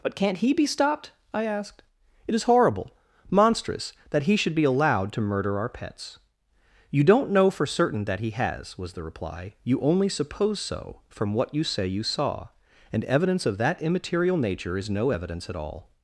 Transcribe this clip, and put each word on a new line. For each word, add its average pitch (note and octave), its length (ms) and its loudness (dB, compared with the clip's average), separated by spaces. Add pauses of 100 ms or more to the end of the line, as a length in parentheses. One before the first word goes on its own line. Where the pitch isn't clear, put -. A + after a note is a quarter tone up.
"'But - 120 -4
can't F#3+ 240 -2
he B3+ 140 2
be D4+ 120 2
stopped?' C#4+ 460 -2 (200)
I A3 120 -2
asked. G#3 400 -6 (440)
'It - 60 -2
is A3+ 160 0
horrible, A#3+ 400 4 (400)
monstrous G#3 640 2 (160)
that D3 140 0
he F#3+ 120 4
should F3+ 200 0
be D#3+ 80 4
allowed B2+ 480 4
to A#2+ 100 -4
murder G2+ 380 0
our A2 100 -4
pets.' - 480 -14 (760)
"'You C#3+ 100 4
don't G#3 280 6
know F#3+ 180 6
for D#3 160 0
certain A2 400 0
that G2 140 -2
he A2+ 120 -4
has,' - 460 -4
was F2+ 160 -8
the E2+ 100 -10
reply, E2 500 -10 (100)
'you B2 160 2
only F#3 300 2
suppose G3+ 500 -4
so - 480 -10
from G#2 260 -4
what A2+ 200 -2
you D3+ 100 -2
say - 220 -2
you F#2+ 180 -2
saw, - 440 -4 (440)
and A2 140 -2
evidence F#3 400 0
of G2+ 140 0
that C#3 220 0
immaterial F3 560 0
nature F#2 400 -2
is G2 120 -6
no G#2+ 220 0
evidence E2+ 400 -6
at F2+ 60 -8
all. D2+ 340 -10 (140)